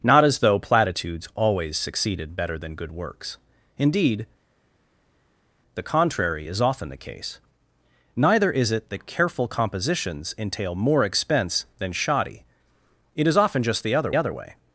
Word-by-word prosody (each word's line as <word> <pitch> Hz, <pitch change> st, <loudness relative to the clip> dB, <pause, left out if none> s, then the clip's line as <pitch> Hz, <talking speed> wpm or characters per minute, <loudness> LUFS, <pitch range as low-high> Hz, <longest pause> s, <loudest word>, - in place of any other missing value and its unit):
Not 140 Hz, +5 st, +9 dB
as 145 Hz, -3 st, +4 dB
though 100 Hz, -, +5 dB
platitudes 85 Hz, -3 st, +1 dB
always 95 Hz, -8 st, 0 dB
succeeded 85 Hz, -1 st, -3 dB
better 85 Hz, -3 st, -4 dB
than 80 Hz, 0 st, -11 dB
good 80 Hz, 0 st, -9 dB
works; 85 Hz, -3 st, -9 dB, 0.4 s
indeed, 140 Hz, -, +2 dB, 1.5 s
the -, -, -6 dB
contrary 75 Hz, +1 st, 0 dB
is 90 Hz, +8 st, -5 dB
often 130 Hz, +2 st, 0 dB
the 65 Hz, -, -13 dB
case. -, -, -11 dB, 0.7 s
Neither 200 Hz, -, +4 dB
is 125 Hz, -4 st, +1 dB
it 110 Hz, 0 st, -3 dB
that 100 Hz, -, -9 dB
careful 160 Hz, -8 st, 0 dB
compositions 100 Hz, -, -2 dB
entail 100 Hz, -3 st, -5 dB
more 135 Hz, +8 st, +3 dB
expense 100 Hz, -, +1 dB
than 95 Hz, -2 st, -5 dB
"shoddy." -, -, -1 dB, 0.7 s
It 155 Hz, +1 st, 0 dB
is 165 Hz, -, +3 dB
often 205 Hz, -12 st, +4 dB
just 115 Hz, -1 st, -1 dB
the 110 Hz, -, -1 dB
other -, -, 0 dB
other -, -, +1 dB
way. -, -, -13 dB
105 Hz, 145 wpm, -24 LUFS, 85-135 Hz, 1.5 s, Not